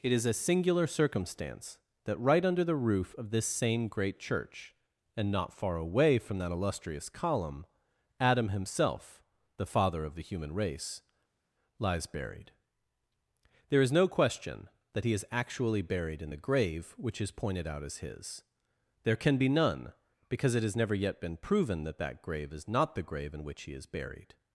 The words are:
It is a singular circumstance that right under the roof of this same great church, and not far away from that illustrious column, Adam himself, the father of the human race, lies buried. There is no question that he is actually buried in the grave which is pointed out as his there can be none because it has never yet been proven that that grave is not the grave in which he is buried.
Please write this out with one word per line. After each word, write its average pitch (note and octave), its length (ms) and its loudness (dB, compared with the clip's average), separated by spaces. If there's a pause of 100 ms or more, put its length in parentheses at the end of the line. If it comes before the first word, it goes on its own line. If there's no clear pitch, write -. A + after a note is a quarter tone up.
It B2+ 100 2
is A#2+ 140 4
a A#2 80 4
singular F3 540 2
circumstance - 920 -2 (260)
that G#2 120 -2
right C#3 260 4
under F3+ 200 2
the E3+ 120 2
roof A2 440 2
of A2+ 100 -8
this A2 160 2
same A#2 420 2
great G2 300 -2
church, - 560 -6 (420)
and G2+ 160 0
not G2 220 0
far F#2 220 -2
away G#2+ 420 4
from G2 220 -2
that F2 140 -2
illustrious F2 580 -4
column, F2 560 -2 (520)
Adam B2 300 4
himself, G2 760 -2 (360)
the F#2+ 80 -2
father F2 400 2
of D2 80 -8
the E2 80 -10
human D#2 320 -6
race, F2+ 480 -4 (800)
lies F2 260 0
buried. B1+ 460 -10 (1160)
There C#3 100 6
is B2+ 100 6
no F3 160 6
question A2+ 600 0 (240)
that G#2+ 120 -2
he A#2 100 4
is G2+ 180 -2
actually A#2+ 480 0
buried E2 400 -4
in D2+ 120 -8
the D2 140 -10
grave F#2 540 0
which A#2 240 -4
is G2+ 80 -2
pointed F#2 380 -4
out D2 160 -6
as C#2+ 140 -10
his - 460 -12 (600)
there A2 120 4
can C#3+ 220 2
be C3 100 4
none A2+ 440 2 (380)
because B2+ 240 2
it A#2 100 2
has G#2 120 0
never A2 180 2
yet G2 260 0
been E2+ 160 -6
proven A2 480 0
that D#2 140 -6
that C2+ 240 -6
grave D2+ 320 -6
is D2+ 140 -12
not B2+ 280 0
the G2 60 -4
grave D2 320 -8
in D2+ 100 -8
which C#2+ 200 -10
he D2+ 100 -12
is C2+ 120 -12
buried. - 500 -10 (180)